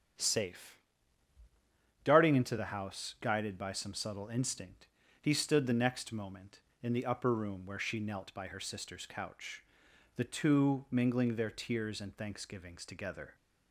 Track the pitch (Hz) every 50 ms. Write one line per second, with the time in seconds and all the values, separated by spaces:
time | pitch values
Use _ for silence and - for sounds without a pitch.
0 | _ _ _ - - - - 117 104 90 87 - - - - _ _ _ _ _
1 | _ _ _ _ _ _ _ - - _ _ _ _ _ _ _ _ _ _ _
2 | _ 135 143 160 160 151 147 131 120 - 123 107 104 - 107 101 98 98 - -
3 | - - - _ - 120 107 107 107 107 98 92 104 95 95 - - 101 98 -
4 | - 110 101 101 101 110 117 123 131 - - - 95 90 - _ - _ _ _
5 | _ _ _ _ - 143 147 147 - - 151 147 131 123 120 117 120 127 123 -
6 | - - 113 107 101 98 95 95 92 95 - - _ _ _ _ - 120 120 120
7 | 127 123 123 - - 127 120 110 107 104 98 92 92 95 98 98 - - - 110
8 | 107 104 104 98 90 - _ 98 95 92 92 95 - - - 98 - - 90 87
9 | - - - 110 95 - - - - - - - _ _ _ _ _ _ - _
10 | _ _ _ - 120 - - - - 156 143 143 139 139 139 131 131 _ 127 123
11 | 123 127 120 123 123 120 113 107 113 107 - - - - 120 113 110 107 104 -
12 | 104 98 - - 107 107 98 - - - 107 95 85 87 87 85 - - 98 82
13 | 104 92 82 78 73 - - _ _ _ _ _ _ _